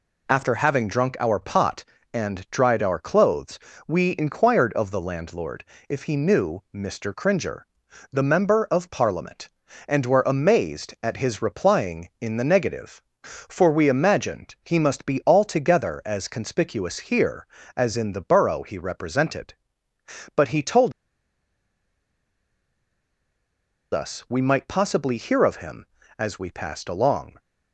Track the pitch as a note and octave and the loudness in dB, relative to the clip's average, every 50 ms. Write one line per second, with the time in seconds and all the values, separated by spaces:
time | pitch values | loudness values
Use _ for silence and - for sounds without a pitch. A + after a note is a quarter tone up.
0 | _ _ _ _ _ - C3 C3+ - C3+ A#2+ G#2 B2+ D3+ C#3+ C3 A2+ G2 F#2 B2 | _ _ _ _ _ 0 0 2 2 0 0 2 2 2 2 2 0 0 0 0
1 | B2+ C3 C3 - - A#2 G#2+ F#2+ - - - F#3+ C#3+ D#2+ - - - _ _ _ | 0 0 -2 -2 0 0 0 0 -2 0 2 2 2 2 -2 -6 -20 _ _ _
2 | _ _ - A#2+ G#2+ G#2 G2 F#2 F#2+ _ - - C3 B2 A#2 G#2 G#2 F#2+ F2 E2 | _ _ -6 -4 -4 -4 -6 -6 -10 _ 0 2 2 2 2 2 0 0 -2 -2
3 | - - - G#3 G#3 A#2+ E2 D2 C2 - - - - - - - - - D3+ F3+ | -6 0 4 4 4 4 2 -2 -6 -10 -18 -20 -20 -20 -20 -18 -8 -2 0 2
4 | F3+ F3+ - - D3+ D3 - - - A#3+ B3 F#3+ C3 A2 - - A2 F#2+ G2 G2 | 2 0 0 -2 -4 -4 0 2 2 4 4 4 2 2 2 -2 -2 -2 -4 -6
5 | E2+ F2+ F2 E2 E2+ E2+ E2+ F2 E2+ C#2+ A#1 - - _ - - _ _ D3 C3+ | -4 -4 -6 -6 -8 -8 -8 -8 -8 -8 -8 -10 -16 _ -20 -20 _ _ -8 -6
6 | - - D3+ C#3+ C#3+ F3+ G#3 D3 G2 D#2 D#2+ G2 _ _ - G2+ G2 F#2+ - - | -4 -4 -2 0 2 4 4 2 2 -2 -6 -10 _ _ -10 -8 -6 -6 -8 -6
7 | - G#2 F#2+ - - G2 G3+ E3 G2 D#2+ - - - _ _ _ _ _ - - | -8 -8 -8 -2 0 0 0 0 -2 -6 -8 -10 -16 _ _ _ _ _ -20 -20
8 | - _ - C3+ C3+ C#3 D3+ F3+ G3+ F#3 G#3+ A3 G#3+ - D#3+ F3+ F3 _ - - | -20 _ -2 -2 2 2 2 2 4 2 2 2 2 0 -2 -2 -2 _ -2 0
9 | B2+ G#2+ F#2 E2 C#2+ - - - - - _ _ _ _ - - - - C#3+ D3 | 0 0 0 -2 -8 -10 -16 -18 -20 -20 _ _ _ _ -20 -20 -4 -2 0 0
10 | B2 A#2+ C3 C3 - - C3+ C3+ C#3+ F#3+ A#3 G3 G#2 D#2+ D2 D2+ - - - _ | 2 4 2 4 4 2 0 2 4 4 4 4 2 -2 -6 -10 -12 -16 -12 _
11 | - A#2 - - C3+ B2+ A2 - A2+ G#2 _ - - F#3+ G#3 E3+ A2 F2+ E2 E2 | -6 -6 -4 -2 -2 -2 -2 -2 -4 -4 _ 2 2 4 4 4 0 -2 -6 -8
12 | F2 - _ _ A#2 A2+ A2 A2+ B2 D3 F3+ G3+ C#3+ F#2+ C#2 C2 - - - - | -12 -16 _ _ -6 -4 -2 -2 2 2 2 2 2 0 -6 -8 -14 -16 -20 -20
13 | _ _ _ _ - - - - - - - - F#3 E3 D3 D#3+ D#3 C#3+ B2+ C3 | _ _ _ _ -20 -20 -20 -20 -20 -20 0 4 4 4 6 4 4 4 4 4
14 | D#3 G3+ G3+ C#3+ - G2+ D2+ A1+ - - - _ _ - E3+ E3+ D#3 C#3+ B2+ - | 4 4 2 2 0 -4 -10 -10 -16 -20 -20 _ _ -2 0 2 2 2 0 0
15 | - - C3+ C3 - - E3 G3 G#3+ - - E3 C3+ E3+ F3 D#3 A2 F2 D2+ C#2+ | -4 -4 -4 0 4 6 6 6 4 2 -2 -2 2 2 2 2 2 -4 -6 -8
16 | _ G#2 G#2+ G2 - - - A#2 G#2+ - - - E3 E3+ - A2 F#2 E2+ - - | _ -4 -4 -4 -6 -6 -8 -8 -8 -4 -2 -2 -2 0 -2 -4 -4 -4 -6 -10
17 | - - B3 A#3+ C3+ D#2+ - - - _ _ - - - - C3 B2+ A#2 G2 A#2 | -6 -2 0 0 0 0 -2 -8 -16 _ _ -20 -20 -10 -2 -2 -2 0 0 -2
18 | A2 G#2 F2+ G2 F2 _ F3+ G3 D#3+ G2+ E2 C#2+ C#2+ - G#2 F2+ E2 F#2 F2 _ | -4 -4 -4 -8 0 _ 4 4 4 2 0 -4 -6 -10 -12 -8 -8 -8 -8 _
19 | F#2 E2 - C3 D#3+ D#3 - F#2+ - - - _ _ _ _ _ _ _ _ _ | -10 -2 0 0 0 0 -2 -10 -12 -14 -20 _ _ _ _ _ _ _ _ _
20 | _ - - - - - _ - D3 A2 C#3 D#3 C#3+ - - A#3+ C4 F#3 - _ | _ -20 -18 -18 -18 -2 _ 2 2 2 2 -2 -2 2 2 4 4 4 -2 _
21 | _ _ _ _ _ _ _ _ _ _ _ _ _ _ _ _ _ _ _ _ | _ _ _ _ _ _ _ _ _ _ _ _ _ _ _ _ _ _ _ _
22 | _ _ _ _ _ _ _ _ _ _ _ _ _ _ _ _ _ _ _ _ | _ _ _ _ _ _ _ _ _ _ _ _ _ _ _ _ _ _ _ _
23 | _ _ _ _ _ _ _ _ _ _ _ _ _ _ _ _ _ _ G#2 D#2 | _ _ _ _ _ _ _ _ _ _ _ _ _ _ _ _ _ _ -6 -4
24 | C2+ - - - - _ A#2+ C3 C3 C3 C#3 C3+ - - - F#3 G3+ - - F3 | -4 -6 -12 -16 -10 _ -2 0 2 2 2 0 -2 -4 -2 -2 -2 0 -2 -2
25 | C#3+ C3+ B2 A2+ - - C4 C#4 F#3+ A2 - - F2 D#2 A#1 - G#2+ _ _ _ | -2 -2 -4 -4 -2 -2 2 4 4 2 2 -2 -14 -14 -14 -16 -20 _ _ _
26 | _ _ _ - A2 G#2+ F#2+ - F#2 F2+ _ - - D#2+ D2 - - - F2+ F2+ | _ _ _ -6 -6 -6 -6 -8 -10 -10 _ -10 -10 -10 -10 -10 -10 -8 -4 0
27 | A#2+ C#3+ A#2+ D#2+ C2+ - - - _ _ _ _ _ _ | 0 0 0 -2 -6 -12 -20 -20 _ _ _ _ _ _